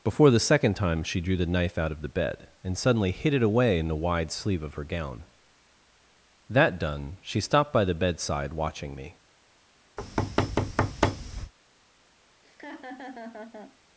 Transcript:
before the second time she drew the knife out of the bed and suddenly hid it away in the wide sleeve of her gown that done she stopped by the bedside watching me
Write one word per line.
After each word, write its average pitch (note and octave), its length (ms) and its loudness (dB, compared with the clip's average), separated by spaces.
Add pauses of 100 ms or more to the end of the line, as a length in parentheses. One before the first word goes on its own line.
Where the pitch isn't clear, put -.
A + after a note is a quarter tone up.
before C#3+ 280 6
the A#2 80 6
second C#3 340 4
time E2 300 0
she F#2 180 -4
drew F#2 160 0
the F2 80 2
knife F2 320 0
out D#2+ 140 0
of D2 100 -8
the D2 80 -8
bed C#2 400 -4 (140)
and F#2 120 -4
suddenly G#2+ 360 2
hid C#3+ 240 0
it B2 80 4
away A2 340 4
in D#2+ 100 0
the D#2+ 80 0
wide E2 360 -2
sleeve F#2 320 -2
of D2 120 -10
her D2+ 120 -8
gown D2 400 -8 (1200)
that A2 300 4
done D2 420 -6
she - 200 -4
stopped D3 320 2
by A2+ 100 4
the F2+ 120 2
bedside D#2+ 580 -2
watching D2+ 420 -6
me C2+ 240 -14 (4000)